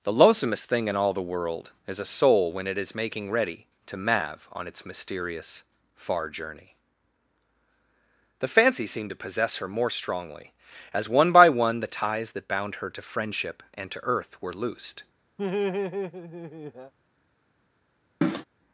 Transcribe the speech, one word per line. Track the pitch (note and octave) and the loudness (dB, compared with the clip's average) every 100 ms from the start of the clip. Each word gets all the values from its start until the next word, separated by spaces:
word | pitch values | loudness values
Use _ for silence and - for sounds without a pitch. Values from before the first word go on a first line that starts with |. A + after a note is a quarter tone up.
The | - | -2
lonesomest | A2 F#3 A3+ B2 G#2+ - | 8 8 8 0 -4 -2
thing | A#2+ A2 | -2 0
in | |
all | G2+ G2+ | 2 2
the | F#2+ | 2
world | F2 F2+ E2+ E2 - _ | -4 -4 -4 -6 -10 _
is | - G2 | -10 -8
a | |
soul | G2 - C#3 A2 F2 | -6 4 6 6 4
when | F#2 | -2
it | F#2+ | -4
is | F#2+ F#2+ | -4 -6
making | A2 A2+ G#2+ G2+ | -6 -6 -6 -4
ready | A#2 G2 E2 _ _ | -2 -2 -6 _ _
to | - | -14
mav | G2 G#2 A2 D2+ D#2 - | -6 0 0 0 -10 -14
on | F2+ | -12
its | F2 - | -12 -12
mysterious, | F#2+ F2 - F#2+ F2 E2 - - _ _ _ | -14 -14 -8 -6 -6 -8 -10 -14 _ _ _
far | _ - F2+ D#2+ | _ -4 -4 -4
journey. | D2+ D#2+ D2+ F2+ _ _ _ _ _ _ _ _ _ _ _ _ _ _ _ _ _ | -8 -12 -14 -20 _ _ _ _ _ _ _ _ _ _ _ _ _ _ _ _ _
The | B2+ | 2
fancy | - B3+ B3+ G#2+ | 6 4 2 -6
seemed | A#2 G#2+ | -6 -8
to | F2+ | -8
possess | G#2 G2+ A2+ - | -6 -2 -2 -2
her | F#2+ | -6
more | G#2+ A#2+ | -2 -2
strongly | - - F#2 E2+ D2+ - _ - - - | -2 -4 -4 -6 -14 -18 _ -20 -20 -6
as | G2+ G#2+ | -4 2
one | B2+ E3+ | 4 8
by | F3 F3 | 10 10
one | B2 A2+ A2+ | 8 2 2
the | A2 | -4
ties | - G#2+ A2 A2+ | -2 -2 -2 -6
that | G2 - | -10 -4
bound | G2 G2+ - | -4 -4 -6
her | F#2+ | -10
to | - | -10
friendship | - A#2+ A2 G2+ F2 - - | -8 -6 -4 -4 -6 -10 -16
and | - F#2+ | -14 -10
to | - | -8
earth | - A#2 - - | -2 -2 -4 -10
were | F#2 | -10
loosed. | F2 A#2 - - - - _ _ - G3 G3+ G3 F#3 G3 F#3+ F#3+ F3+ E3+ E3+ E3+ D#3+ D3 B2 C3+ _ _ _ _ _ _ _ _ _ _ _ _ _ - - - _ _ | -6 -6 -6 -12 -14 -20 _ _ -6 -4 -2 -2 -2 -4 -6 -8 -10 -14 -14 -14 -12 -14 -14 -20 _ _ _ _ _ _ _ _ _ _ _ _ _ 0 0 -12 _ _